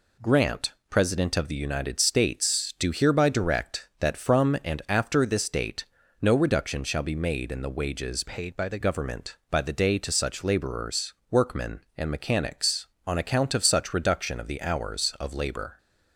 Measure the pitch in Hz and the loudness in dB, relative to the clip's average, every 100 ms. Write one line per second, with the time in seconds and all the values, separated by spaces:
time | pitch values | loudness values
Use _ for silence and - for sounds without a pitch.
0 | _ _ 110 143 85 57 - _ _ - | _ _ 4 6 4 0 -6 _ _ 2
1 | 92 90 90 87 76 71 71 69 67 64 | 2 2 0 0 -2 -4 -2 -2 -4 0
2 | - 123 95 - - - - - 90 82 | 0 2 2 0 -2 -2 -4 -2 -2 4
3 | 143 147 147 127 85 64 - - - _ | 4 6 4 4 2 0 -2 -12 -14 _
4 | 76 - - 127 139 143 - 76 - 104 | -2 0 2 4 4 0 -4 -6 0 -2
5 | - 147 123 107 - 69 57 - - _ | 2 0 2 0 0 -2 -2 -6 -14 _
6 | _ _ 107 127 160 80 - 73 69 80 | _ _ 2 4 4 2 0 -6 -2 -2
7 | 73 78 85 69 62 65 67 65 71 65 | -2 0 0 -2 -4 -4 -4 -4 -4 -4
8 | 64 64 - - 90 - 95 101 101 85 | -6 -6 -6 -8 -8 -6 -6 0 0 0
9 | 67 58 - - _ 78 71 73 95 101 | -4 -6 -10 -18 _ -2 0 0 2 2
10 | - - 67 - 92 98 71 58 57 - | 0 0 -2 -2 0 0 0 -6 -4 -6
11 | - _ _ 123 123 - 58 55 _ - | -6 _ _ 2 2 -2 -6 -8 _ -6
12 | 78 73 - 110 73 - - - - _ | -4 -2 0 0 -2 -2 -2 -2 -8 _
13 | - 87 - 127 135 117 - 85 - 92 | -4 -2 0 0 2 2 4 2 2 0
14 | 95 90 - 60 58 71 87 78 53 52 | 2 0 -2 -6 -6 -6 -2 -2 -2 -2
15 | - - 69 71 71 64 - - _ _ | -4 -2 -6 -2 -4 -4 -10 -14 _ _
16 | _ | _